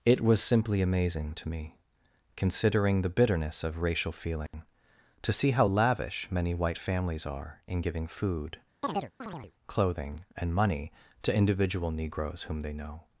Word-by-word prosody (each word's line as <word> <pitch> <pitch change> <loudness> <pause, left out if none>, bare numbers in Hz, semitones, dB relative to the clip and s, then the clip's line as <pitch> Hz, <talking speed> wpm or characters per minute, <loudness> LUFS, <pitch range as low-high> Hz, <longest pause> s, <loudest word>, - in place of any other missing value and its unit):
It 120 +2 +6
was 115 -2 +5
simply 110 -4 +4
amazing 90 -4 0
to 80 - -8
me, 80 0 -9 0.6
considering 100 0 +3
the 95 - 0
bitterness 85 -7 +2
of 80 +1 -4
racial 85 -1 0
feeling, 80 -1 -7 0.6
to - - 0
see 140 - +6
how 130 -1 +5
lavish 110 +5 +1
many 85 -2 -1
white 85 -1 -1
families 90 -5 -2
are 70 0 -9
in 90 -1 -3
giving 85 -1 -4
food, 80 -4 -5 1.1
clothing, 80 -5 -2 0.2
and 85 -1 -3
money 90 -7 0 0.3
to - - +1
individual 100 -4 +2
Negroes 80 -1 -4
whom 80 -1 -6
they 75 0 -7
know. 75 +1 -11
85 Hz, 145 wpm, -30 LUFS, 80-100 Hz, 1.1 s, It